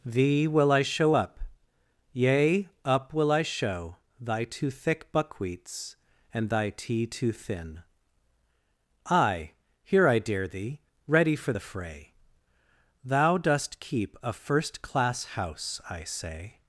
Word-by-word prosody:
Thee 140 +5 +3
will 150 -2 +5
I 140 0 +6
show 155 +3 +3
up - - +1 0.7
yea, 145 +10 +4 0.2
up 135 +1 +1
will 155 -1 +2
I 155 +2 +4
show 90 - -4 0.2
Thy 115 -2 -3
too 140 +4 -4
thick 145 +5 -3
buckwheats, 95 - -4 0.4
and 110 -2 -2
thy 110 -2 0
tea 115 +3 -3
too 115 +1 -2
thin. 85 -8 -10 1.3
Ay! - - +3 0.3
here 190 -2 +6
I 120 -7 +5
dare 100 -3 -3
thee, 110 +11 -9 0.3
ready 160 +1 +5
for - - -3
the 100 - -3
fray: 85 -7 -11 0.9
Thou 145 +7 +4
dost 145 -5 0
"keep 110 -10 -5
a 120 -2 -3
first 145 +5 -2
class 125 0 -1
house," 80 -5 -6
I - - -9
say! 80 +7 -9
125 Hz, 135 wpm, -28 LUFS, 105-150 Hz, 1.3 s, I